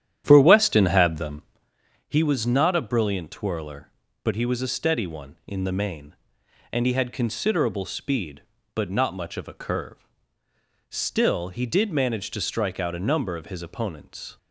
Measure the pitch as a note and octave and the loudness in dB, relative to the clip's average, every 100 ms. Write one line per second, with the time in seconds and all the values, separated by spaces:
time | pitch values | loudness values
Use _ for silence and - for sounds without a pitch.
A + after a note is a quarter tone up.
0 | _ _ - D3 C#3 G#3+ - A2 F#2 F#2 | _ _ 8 10 10 8 6 4 6 6
1 | E2+ D#2+ D2+ D2 _ _ _ _ _ _ | 4 2 -6 -8 _ _ _ _ _ _
2 | _ D3+ D#3 C3+ A2+ B2+ E3 F3+ A#2 A#2+ | _ 0 2 0 0 2 2 0 0 0
3 | G#2+ G2 E2 - G2+ E2+ D2+ C#2+ - _ | 2 -2 -6 -6 -4 -4 -6 -12 -16 _
4 | _ _ - G#2 A#2+ A#2+ B2+ - D#3+ D3+ | _ _ -4 -2 -2 -2 -4 -2 -2 -2
5 | F2+ D#2 C#2 - - G2 F#2 F#2+ G#2 D#2 | -4 -8 -12 -18 -8 -4 -2 0 -2 -4
6 | D2+ _ _ _ _ _ _ A#2+ B2 B2 | -14 _ _ _ _ _ _ -2 0 0
7 | B2+ - A#2+ - G#3+ F#3 B2 G2 F#2 - | -4 -2 -4 -2 -2 0 0 -2 -6 -8
8 | - C3+ E2 C#2 _ _ _ - G2 G2+ | -4 -4 -4 -12 _ _ _ -4 -2 0
9 | B2+ F#2 E2+ - E2 - - F2 C#2 - | -2 -4 -8 -8 -10 -12 -4 -4 -4 -16
10 | _ _ _ _ _ _ _ _ _ - | _ _ _ _ _ _ _ _ _ -8
11 | - - A3+ F#2+ F2+ G2+ B2 D#3+ G#3+ D3+ | -4 0 0 0 -4 -6 -2 0 0 0
12 | B2+ A2+ - G#2 - - G2+ F2+ F2 E2+ | 0 -2 -6 -8 -6 -2 -4 -2 -4 -2
13 | G#2 D#3 G2 E2+ D#2+ F2+ E2+ - G#2+ D2+ | -2 -2 -2 -6 -8 -10 -8 -6 -6 -6
14 | - - - - _ | -16 -16 -18 -20 _